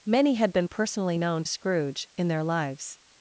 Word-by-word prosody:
Many 270 +6 +5
had 220 -4 +2
been 180 -1 +2
personally 195 -4 -1
known 170 -1 0
Scrooge 160 -4 -2
in 180 -1 0
their 160 -2 0
lives. 155 -4 -3
175 Hz, 170 wpm, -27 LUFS, 160-210 Hz, -, Many